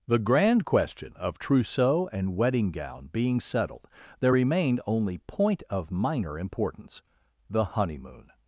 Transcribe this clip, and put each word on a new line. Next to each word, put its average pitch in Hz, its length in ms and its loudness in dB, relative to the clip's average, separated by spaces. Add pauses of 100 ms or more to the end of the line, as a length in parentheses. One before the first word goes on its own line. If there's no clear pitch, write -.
The 117 120 4
grand 170 460 4
question - 500 0
of 90 240 -4
trousseau 135 720 2
and 95 240 -2
wedding 113 360 2
gown 69 400 -10
being 123 280 0
settled, 82 480 -6 (320)
there 127 140 4
remained 127 560 2
only 107 320 0
point - 500 -2
of 90 220 -4
minor 92 480 -2
importance - 640 -6 (480)
the 110 140 0
honeymoon. 71 640 -4 (160)